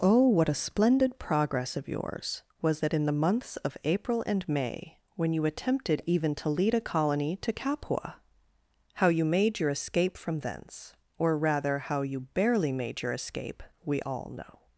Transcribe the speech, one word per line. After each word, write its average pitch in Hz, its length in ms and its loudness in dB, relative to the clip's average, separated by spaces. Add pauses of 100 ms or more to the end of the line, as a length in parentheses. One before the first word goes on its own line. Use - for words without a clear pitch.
Oh, 233 240 8
what 165 220 6
a 147 60 0
splendid 254 640 2
progress 143 580 0
of 135 100 -6
yours - 540 -6 (180)
was 156 220 2
that 151 140 0
in 151 120 2
the 147 140 0
months 196 380 0
of - 260 -4
April 202 420 0
and 196 220 -2
May, 135 520 -4 (180)
when 165 160 0
you 160 120 0
attempted 170 600 0
even 160 300 2
to - 140 -4
lead 185 240 2
a 233 60 0
colony 151 640 0
to - 100 -2
Capua! - 640 -6 (800)
How 185 160 2
you 165 160 2
made 196 340 0
your 151 100 0
escape 175 480 -2
from 160 220 -6
thence, - 540 -12 (240)
or 165 200 2
rather 147 420 0
how 139 240 -2
you 135 180 -4
barely 190 500 0
made 127 300 -4
your 123 100 -2
escape, - 500 -8 (220)
we 147 200 -2
all 131 260 -6
know. - 300 -14 (180)